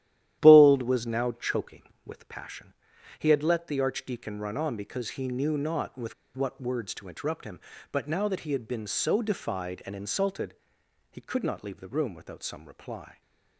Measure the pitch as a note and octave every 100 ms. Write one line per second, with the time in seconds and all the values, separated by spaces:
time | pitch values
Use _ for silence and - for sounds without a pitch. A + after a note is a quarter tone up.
0 | _ _ _ _ D#3 D3+ D3 C#3 B2 B2+
1 | A#2+ A2+ B2 A#2 - A2 - - - _
2 | - - - - - - - _ _ _
3 | - - D3+ D3 D3+ E3+ - C#3 C3 C3
4 | - A#2+ - G#2 G#2 A2+ D#3+ G#2+ G#2 C3
5 | A#2 - C3 B2 D3 D3+ D3 D#3+ F#2 -
6 | A2+ - _ B2+ C3+ - B2 B2 G2+ -
7 | G2 E2+ C#3+ E3 A2 F2+ - - - C#3
8 | C3 E3+ G#3 G3 D3 C3+ A2+ A#2+ G#2 -
9 | - G#3 G#3+ G3 - F#2+ F2+ F#2 - G2+
10 | G2+ - G3 F#3+ G2 - _ _ _ _
11 | _ - - B3+ E3+ F#2+ G#2 F2+ F#2+ C3+
12 | B2+ E2 - E2+ - D#2 D#2 - - G#2+
13 | - - _ _ _